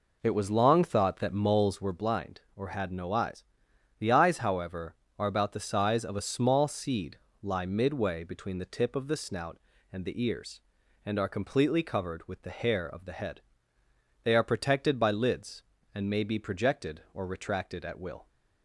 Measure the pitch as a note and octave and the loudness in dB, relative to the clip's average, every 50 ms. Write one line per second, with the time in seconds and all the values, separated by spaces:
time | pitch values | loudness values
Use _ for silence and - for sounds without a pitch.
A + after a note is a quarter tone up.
0 | _ _ _ _ - A2+ F#2+ G#2 G2+ G2 G#2+ A2+ A#2+ C3+ D#3 F3 E3+ - - A2 | _ _ _ _ 0 2 2 2 0 2 4 6 6 8 8 6 4 4 4 4
1 | G2 F#2 - - A2+ F#2+ F2+ G2+ G#2 G#2 G#2 G#2+ G#2 G2+ F#2+ - F#2+ G2 F2+ E2 | 4 4 2 0 -4 -2 0 2 4 4 6 6 4 4 0 -2 -4 -4 -4 -2
2 | G2+ A2 A2+ F#2+ - - - - _ _ _ - G2 F#2 - G#2 G2 F2+ F#2 F2+ | -2 0 0 -2 -4 -8 -16 -20 _ _ _ -12 -10 -8 -6 -6 -6 -4 -6 -6
3 | F2+ F2 G2+ A#2 G#2 D2 - - _ _ _ _ _ _ _ _ _ _ _ _ | -4 -2 0 0 0 -2 -4 -14 _ _ _ _ _ _ _ _ _ _ _ _
4 | A2 A2 A#2+ C#3+ E3 F3+ D#3+ - B2 G#2 F#2+ F2+ F2 E2+ F2+ E2+ E2 - - _ | 2 4 6 6 6 6 2 0 0 0 0 0 -4 -6 -6 -8 -8 -10 -14 _
5 | _ _ _ - G#2 G2+ G2 G#2+ G2+ G#2 - G#2 - - - G2+ G2+ G#2 A2+ A#2 | _ _ _ -4 -2 0 2 0 0 0 -2 -8 -6 -2 0 2 2 4 2 0
6 | A2+ - G2 G2+ - - - - A#2+ B2+ C3 C#3 D3 D3 - - - D3 C3 G#2+ | -2 -2 -6 -6 -6 -6 -2 0 2 4 4 4 2 0 -2 -8 -4 -4 -4 -2
7 | E2 C#2 - _ _ _ _ _ - G2 F#2+ F#2 F2+ F#2 G2 G#2 B2 C#3+ D3+ C3+ | -4 -6 -12 _ _ _ _ _ -6 -4 -2 -2 -2 -2 0 2 2 2 2 0
8 | G#2+ F#2+ E2+ E2 E2+ E2+ F#2 - - G2+ F#2+ F2+ F#2 _ - - A#2+ A#2+ - C#3 | 0 -2 -2 -4 -8 -10 -12 -10 -8 -6 -6 -6 -6 _ -2 -2 -2 0 0 -6
9 | C3 C#3 D#3 - - - G2+ F2+ E2+ E2 - _ _ _ _ _ _ _ - F#2+ | -4 -4 -4 -6 -4 -8 -6 -6 -6 -8 -10 _ _ _ _ _ _ _ -10 -6
10 | F2+ F2 D#2 G#2 A#2+ A#2 E2+ - - - - - _ _ _ _ _ _ _ _ | -6 -6 -4 -2 -2 -2 -2 -4 -8 -14 -18 -18 _ _ _ _ _ _ _ _
11 | _ G#2 G#2 G2+ G2 F#2+ - G#2 G2 - - C3+ C#3+ D#3 D#3+ E3 D#3+ - - G#2 | _ -4 0 0 0 -2 -2 -6 -6 0 2 4 4 4 2 0 -2 -2 -4 -4
12 | F2+ F2 E2 E2 - - F#2 _ - A2 - - - A#2 A2+ F#2+ F2 D2 - F2 | -4 -4 -10 -10 -10 -12 -14 _ -12 -14 -10 -2 0 0 0 0 -2 -6 -10 -12
13 | F#2 F#2 F2 - G#2+ E2+ C#2+ - _ _ _ _ _ _ _ _ _ _ _ _ | -14 -14 -10 -8 -8 -10 -10 -12 _ _ _ _ _ _ _ _ _ _ _ _
14 | _ _ _ _ _ A#2 A2+ A#2 A2+ - A#2+ - - C#3 C#3 C3+ - D#3 C#3 A#2+ | _ _ _ _ _ 4 4 4 4 4 0 0 2 2 2 2 2 0 2 4
15 | A2+ G#2+ G#2 G#2 B2 B2 F#2 - - - - - _ _ _ _ _ _ _ G#2 | 2 2 2 2 2 0 0 0 -6 -16 -18 -18 _ _ _ _ _ _ _ -4
16 | G2 G2+ G#2 G#2+ G#2+ G2+ A2 G#2+ - - G2 F2+ A2 C3 D3+ _ - E2 D#2 - | -2 0 0 0 0 -2 -4 -4 -4 -6 -4 0 2 0 0 _ -6 -10 -10 -12
17 | - _ _ - F#2+ F2+ F#2 - - - G2+ F#2 F2+ _ - E2+ - E2+ D2 - | -18 _ _ -8 -6 -6 -6 -8 -4 -4 -4 -4 -4 _ -10 -8 -8 -10 -10 -8
18 | F2+ F2+ - - - _ _ _ _ _ _ _ | -10 -10 -12 -12 -18 _ _ _ _ _ _ _